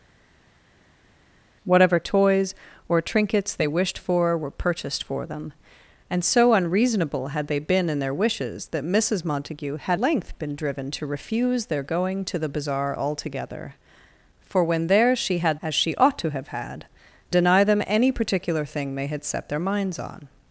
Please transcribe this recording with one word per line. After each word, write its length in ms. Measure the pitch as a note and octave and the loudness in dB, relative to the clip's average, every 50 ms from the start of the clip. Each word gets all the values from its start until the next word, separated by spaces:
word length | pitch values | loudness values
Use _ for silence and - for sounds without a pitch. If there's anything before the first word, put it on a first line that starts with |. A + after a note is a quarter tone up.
| _ _ _ _ _ _ _ _ _ _ _ _ _ _ _ _ _ _ _ _ _ _ _ _ _ _ _ _ _ _ _ _ _ | _ _ _ _ _ _ _ _ _ _ _ _ _ _ _ _ _ _ _ _ _ _ _ _ _ _ _ _ _ _ _ _ _
Whatever 360 | F3+ F3+ F3+ F#3 F3 F3+ E3 | 4 6 6 8 6 6 2
toys 540 | - - - G3 G3 G3 G3 F#3+ G3 F#3 - - - - - - _ - | 0 2 2 4 4 6 4 4 0 -2 -6 -14 -20 -20 -20 -20 _ 0
or 140 | F3 E3 | 0 0
trinkets 520 | - - - G#3+ G#3+ G3 - G#3 F#3+ - - | 0 0 0 0 0 2 0 -2 -2 -2 -2
they 140 | - D#3+ D3 | -2 -2 0
wished 300 | D3+ F3 F#3 - - - | 2 0 0 -2 -4 -8
for 380 | - - F3+ F3 F3 E3+ E3+ | -2 0 2 2 2 2 0
were 140 | D#3+ D#3 C#3 | 0 -2 -6
purchased 540 | - - - F3 E3+ - - C#3+ - - - | -6 -2 -2 -2 -2 -2 -6 -8 -8 -8 -6
for 220 | - C#3 C3 B2+ | -6 -4 -4 -4
them, 260 | D#3 D3+ D3+ D#3 D#3 - _ _ - - - - _ _ _ _ _ | -6 -8 -8 -8 -10 -12 _ _ -20 -20 -20 -20 _ _ _ _ _
and 140 | F3 F3+ E3+ | -4 -2 -2
so 300 | - - A#3+ A#3+ B3 A#3 | 2 4 4 6 6 6
unreasonable 760 | F#3+ F3+ E3 E3+ G#3 A#3+ B3+ A3+ G3+ E3 C#3+ - C3+ C3 C3+ | 4 4 2 2 2 2 2 2 0 0 0 -2 -4 -4 -4
had 200 | C#3 D3+ D3 D3 | -4 -4 -2 -2
they 120 | D3+ C#3+ | -2 -2
been 300 | D3+ - F3+ F#3+ F3+ E3+ | 0 2 2 2 2 0
in 100 | D3+ C#3+ | 0 0
their 140 | C#3 C3+ C#3 | -2 -2 0
wishes 540 | D#3+ G#3 A3+ - - - A#2 F2 G2 - - | 0 0 0 0 -2 -4 -6 -6 -8 -8 -6
that 160 | - D3+ B2 | -6 -4 -2
Missus 400 | E3+ F#3 A3 A3 - A3 F3+ D#3 | 0 0 0 0 0 -2 -2 -2
Montague 540 | E3+ D3 C#3+ C#3 - D#3 D3 D3+ C#3+ C#3+ D3 | -2 -4 -4 -4 -8 -10 -8 -6 -6 -6 -6
had 180 | - - F3+ F3 | -2 -2 -2 0
length 380 | A3+ D4+ E4+ G#3 - - - | 2 0 0 0 -2 -6 -8
been 180 | _ D#3 D3 C#3+ | _ -6 -6 -6
driven 360 | D3 D#3+ C#3+ C#3 C#3+ C3 C3+ | -4 -4 -4 -4 -4 -8 -8
to 140 | D3 - D#3 | -8 -8 -6
refuse 600 | C#3 C#3+ C#3+ - - A3 A3+ B3 B3 B3 B3 G3+ | -6 -6 -8 -6 -4 -2 0 0 0 0 -2 -2
their 180 | - D#3+ C#3+ C3+ | -2 -4 -4 -2
going 400 | - E3 F3 F#3 F#3 F#3+ G3 F#3+ | -2 -2 -2 -2 -2 -2 -4 -4
to 140 | - - E3 | -4 -4 -2
the 100 | D#3 D3 | -4 -2
Bazaar 460 | C#3 D3+ C#3+ D3 C#3 C#3 C#3 C#3 - | -4 -4 -4 -2 -2 -2 -2 -2 -2
altogether; 800 | - C3 D3 D3+ - - D3 C#3+ C3 B2+ - - G2+ G2 C#3 - _ _ _ - - - _ _ _ _ _ _ _ _ _ | -2 -2 -4 -4 -4 -8 -8 -6 -6 -8 -8 -10 -10 -10 -12 -14 _ _ _ -20 -20 -20 _ _ _ _ _ _ _ _ _
for 140 | - F#3+ F3 | 0 0 2
when 240 | D#3+ E3+ E3 E3 | 2 0 0 2
there 280 | E3 F#3+ G#3+ A#3 B3 B3+ | 4 4 4 6 4 2
she 220 | A#3+ - - F3+ | 0 0 -2 -2
had 240 | F3 E3 E3 D3+ D3+ | 0 2 0 0 0
as 120 | - D#3+ D3+ | -4 -4 -2
she 200 | - - E3 - | 0 -2 -2 2
ought 220 | - - C#4+ C4+ - | 4 4 4 4 0
to 100 | - D#3+ | -4 -4
have 180 | C#3 C3+ C3+ - | -4 -4 -8 -6
had, 380 | - A#2+ A#2+ A#2+ C3+ D3 - - _ _ _ - _ _ _ _ | -8 -8 -8 -8 -10 -14 -14 -18 _ _ _ -20 _ _ _ _
deny 340 | F3 F3+ F3 F3+ F3+ F#3+ | 2 4 6 6 6 6
them 200 | G3+ G3+ G#3 G#3 - | 6 4 4 2 2
any 240 | - G#3 G#3+ A#3+ C4 | 0 2 2 2 2
particular 540 | C4 - A3 - G3 F3 - - D#3+ D#3 D3+ | 2 0 0 0 0 -2 0 -2 -2 -2 -2
thing 300 | C#3+ - D3 C#3+ C#3 C3+ | -4 -4 -6 -4 -4 -4
they 120 | C#3 C#3 | -4 -4
had 180 | C#3 D3+ C#3+ - | -4 -4 -6 -6
set 260 | - - - - - | -6 -6 -6 -6 -4
their 80 | D3+ D3+ | -4 -2
minds 400 | F3 F#3+ G3+ G#3 G3 F#3+ F3 - | -2 -2 -2 0 -2 -2 -4 -6
on. 300 | - - - - C#3 C3+ _ _ _ _ | -8 -10 -10 -14 -18 -20 _ _ _ _